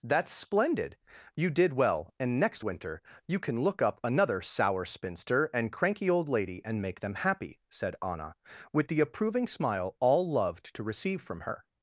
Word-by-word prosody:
"That's - - +2
splendid! 305 - +1 0.4
You 175 +3 +1
did 175 0 +4
well, 135 - +2
and 125 -1 0
next - - +1
winter - - -6 0.2
you 195 +3 -1
can 115 - -2
look 195 +6 +1
up - - +2
another - - +3
sour 95 -2 +1
spinster 95 - -1
and 115 -2 0
cranky 195 +1 +1
old 175 -3 +3
lady 95 -7 -1
and 110 -1 -3
make 95 -2 -6
them 100 -1 -5
happy," 190 - -1
said - - -5
Anna, - - -6 0.4
with 155 0 +3
the 155 -1 +1
approving 220 +10 +1
smile 100 - -1
all 135 +8 +5
loved 85 - -1
to 110 - -7
receive 185 - -2
from 85 - -10
her. - - -7
145 Hz, 180 wpm, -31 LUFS, -, 0.4 s, all